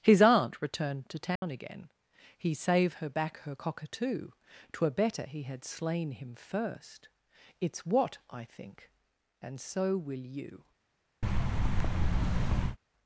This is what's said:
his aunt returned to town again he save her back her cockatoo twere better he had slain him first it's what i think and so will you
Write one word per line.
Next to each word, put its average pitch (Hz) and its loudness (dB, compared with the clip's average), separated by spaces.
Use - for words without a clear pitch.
his 208 8
aunt 214 6
returned 143 -4
to - -10
town - -4
again - -12
he 170 -2
save 180 2
her 156 -8
back 156 -4
her 143 -10
cockatoo - -6
twere - 0
better 190 -2
he 147 -10
had 127 -10
slain 165 -4
him 120 -12
first - -8
it's - -4
what 233 0
i 120 -12
think - -18
and 131 -12
so 190 -2
will 143 -6
you 131 -12